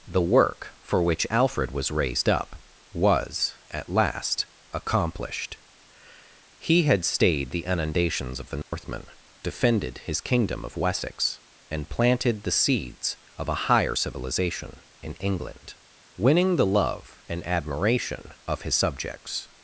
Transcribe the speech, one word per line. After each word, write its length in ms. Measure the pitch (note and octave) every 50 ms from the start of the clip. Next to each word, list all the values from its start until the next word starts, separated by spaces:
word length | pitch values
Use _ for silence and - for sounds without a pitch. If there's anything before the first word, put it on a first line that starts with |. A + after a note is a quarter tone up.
| -
The 140 | - F2 F#2
work 520 | F2 F2 G#2+ C3 G2 - D#2 - - - - -
for 220 | - - - F#2+ E2+
which 240 | E2+ E2 - - -
Alfred 420 | A2 A#2 B2+ C3 - - C2+ -
was 200 | B1+ C#2+ C2+ -
raised 360 | D2+ D2+ C#2+ C2 A#1+ - -
up 360 | A2 F#2+ - - - - - - - - - - -
was 640 | - E2+ F2+ G#2 F2+ C2 - - C#2 - - - - - - -
at 200 | - D2+ - -
last 580 | F2+ A2 G#2 D#2+ - - - - - - - - - - - - -
accomplished. 840 | D#2 - - - G#2+ F2 D#2+ - - - - - - - - - - _ _ - - - - - - - - - - - - - - - - -
He 260 | - - - E3 F3 D#3
had 220 | D3 A2 F#2+ E2+
stayed 460 | - - - A2+ F#2 D#2+ C#2+ C2+ B1+
the 140 | D#2+ F2 -
inundations 760 | F2 F#2 E2+ D#2 D#2 D2+ E2+ F2 E2 - - C#2 B1 C2 -
of 100 | C2 -
the 80 | -
Northmen, 480 | C#2+ - - - - - - A#1+ G#1+ - - - - - - - - -
defended 560 | F2+ - - - A#2+ A#2 G#2+ D2+ B1+ - -
his 220 | - - D#2+ -
kingdom 440 | - - B2+ B2 A2+ - B1+ A1 A1
of 120 | A1+ -
Wessex, 640 | E2 E2+ F2+ - - - - - - - - - - - - - - - -
and 200 | D#2+ D#2 D2 -
planted 540 | - - A#2 A#2+ B2+ B2 - B2 A2+ G#2+
the 80 | G#2 F#2+
seeds 680 | - - - - C3+ - C2+ A#1+ A1 - - - - - - - - -
of 100 | D#2 D#2
a 200 | D2+ - - -
higher 280 | B2 A2+ F2+ B1 A#1
civilization 840 | - - - - C2 B1 C2 - - F#2 F2 - - - - - - - - - -
in 140 | - D#2 D#2+
England, 600 | - G2 G2 G2 F2 C#2+ G#1 - - - - - - - _ - _ _ - _
winning 400 | - F#2+ B2+ D#3 F3 F#3 F#3+ F#3
the 100 | D3+ A2
love 560 | F#2+ G2 G#2 E2+ A#1+ G1+ - - - - - -
and 180 | - E2+ F2 -
admiration 880 | E2+ F2+ E2+ D2 D2+ C#2+ D2 F#2 A2 B2 A#2 - - - - - - - - -
of 140 | - D#2 -
his 140 | - D#2 -
subjects. 760 | - - E2+ C#2+ - - - - - - - - - - - - -